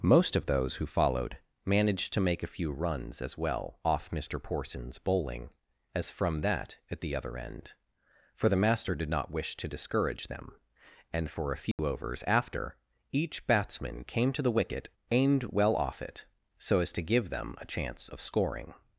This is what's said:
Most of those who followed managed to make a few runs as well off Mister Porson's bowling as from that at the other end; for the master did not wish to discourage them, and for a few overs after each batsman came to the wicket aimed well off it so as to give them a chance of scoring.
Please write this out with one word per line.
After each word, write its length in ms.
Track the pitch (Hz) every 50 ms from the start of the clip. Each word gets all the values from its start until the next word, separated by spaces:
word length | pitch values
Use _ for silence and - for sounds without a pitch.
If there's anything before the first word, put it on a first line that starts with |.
| -
Most 320 | 90 120 165 185 - -
of 120 | 87 -
those 280 | - 71 65 65 67 -
who 120 | - 78
followed 500 | - - 85 78 69 65 62 62 57 - - _ _ _ _ _
managed 480 | 95 101 104 104 107 98 95 - - -
to 80 | 107
make 200 | 95 90 87 -
a 120 | 87 - -
few 180 | - 85 76
runs 500 | 69 69 82 85 78 65 58 57 - -
as 160 | 62 - -
well 420 | - 82 78 65 55 50 50 - _ -
off 300 | 78 78 76 - - -
Mister 260 | 78 - - - 71
Porson's 580 | - - 82 73 67 - - 67 60 62 62
bowling 520 | - _ 92 95 92 78 65 62 58 58 - _ _ _ _ _ _ _ _ _
as 160 | 87 - -
from 300 | - - 98 87 80 78
that 380 | 80 101 98 67 50 - - _ _ _
at 120 | - -
the 120 | 85 78 71
other 220 | 69 62 62 58
end; 380 | 62 60 57 55 58 - - - _ _ _ _ _ _ _ _ _ _ _ _
for 140 | - -
the 80 | 107 95
master 400 | 92 101 110 113 113 - - 90
did 140 | 73 80 76
not 220 | 80 73 - -
wish 260 | 78 80 78 - -
to 100 | - -
discourage 600 | 78 71 71 - - - 110 92 69 57 57 -
them, 280 | - 64 - - - - _ _ _ _ _ - - - - - _
and 180 | - 85 82 78
for 220 | - - 78 71
a 60 | 69
few 280 | - - - - - 78
overs 380 | 71 67 - 53 57 64 - -
after 500 | - 107 120 120 - - - 50 - - _ _ _ _ _ _ _
each 340 | - 139 165 160 - - -
batsman 600 | - 117 104 98 - - - - 60 57 60 62
came 260 | - - 113 120 135
to 100 | 135 -
the 120 | 135 123 107
wicket 340 | 113 92 - - - - - _ _ _ _
aimed 320 | 117 127 131 139 143 135 127 -
well 260 | - 101 101 107 107
off 260 | - 69 64 - -
it 260 | - - - - - _ _ _ _ _ _
so 220 | _ - - 107 92
as 140 | 87 - -
to 80 | -
give 280 | 82 82 110 123 107 82
them 260 | 67 58 55 57 -
a 80 | - -
chance 420 | - - 90 73 62 64 - -
of 140 | - - -
scoring. 520 | - - - 110 98 78 57 55 - - - - _ _ _